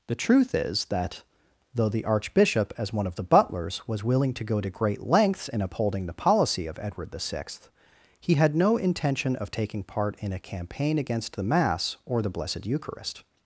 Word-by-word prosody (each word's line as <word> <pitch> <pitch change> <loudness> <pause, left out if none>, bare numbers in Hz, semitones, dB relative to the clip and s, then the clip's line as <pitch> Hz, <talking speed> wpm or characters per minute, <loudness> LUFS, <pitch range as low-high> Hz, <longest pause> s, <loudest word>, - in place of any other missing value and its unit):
The 120 - -2
truth 255 - +4
is - - 0
that, - - -4 0.5
though 115 -3 +2
the 110 0 -3
archbishop, 110 - +3
as 105 -4 -4
one 105 -3 -1
of 90 - -7
the - - -5
Butlers, 90 0 +3
was 110 -2 -4
willing 130 +2 +2
to 120 -2 -7
go 110 -1 -1
to 100 -1 -4
great 105 +2 -2
lengths 195 +1 +3
in 110 - -3
upholding 95 0 -2
the 85 - -7
policy - - +3
of - - -10
Edward - - -8
the - - -10
Sixth., - - -7 0.5
he 175 - +2
had 155 0 +4
no 200 +7 +5
intention 145 - 0
of 100 -3 -7
taking 105 -2 -4
part 105 +1 -3
in 105 -2 -5
a 95 - -5
campaign 100 - -3
against 115 -5 -4
the - - -4
Mass - - +1
or 120 -2 0
the 105 - -2
Blessed 90 - -5
Eucharist. - - -5
110 Hz, 195 wpm, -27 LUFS, 100-145 Hz, 0.5 s, no